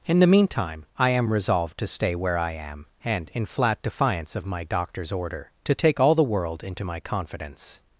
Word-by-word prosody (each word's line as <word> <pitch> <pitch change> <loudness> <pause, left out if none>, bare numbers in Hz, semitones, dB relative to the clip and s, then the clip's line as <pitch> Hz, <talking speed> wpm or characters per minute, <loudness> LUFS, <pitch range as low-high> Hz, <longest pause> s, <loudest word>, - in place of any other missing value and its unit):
In 170 +1 +4
the 180 - +9
meantime 115 - +3
I 130 -1 +4
am 125 -3 +1
resolved 90 -6 +1
to - - -3
stay 85 - +2
where 90 0 -1
I 85 -1 -2
am; 75 -1 -12 0.2
and, 80 -4 -2
in 115 -3 -3
flat - - 0
defiance 80 -2 -1
of - - -6
my 90 -3 -5
doctor's 90 +2 -4
order, 90 -3 -6
to 140 - +2
take 150 -1 +3
all 140 +5 +7
the 160 -1 +5
world 90 - -3
into 95 +1 -7
my 85 -3 -6
confidence. - - -6
90 Hz, 205 wpm, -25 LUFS, 85-125 Hz, 0.2 s, the